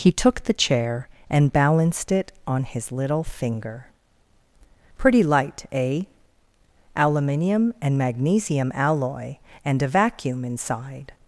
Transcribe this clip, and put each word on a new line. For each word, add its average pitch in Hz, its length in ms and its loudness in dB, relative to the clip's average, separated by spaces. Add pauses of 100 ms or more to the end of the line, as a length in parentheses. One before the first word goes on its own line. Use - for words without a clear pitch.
He 180 100 8
took - 340 0
the - 80 0
chair 120 540 -2 (220)
and 147 240 4
balanced 160 580 2
it 190 200 0 (160)
on 131 160 -2
his - 280 -8
little 139 320 -2
finger. 113 640 -6 (1120)
"Pretty 247 280 4
light, 143 480 0
eh? 135 300 -2 (920)
Aluminium 151 880 0
and 139 160 2
magnesium 135 800 0
alloy 139 600 -2 (260)
and 135 180 0
a 135 60 0
vacuum 135 560 0
inside. 127 680 -8 (160)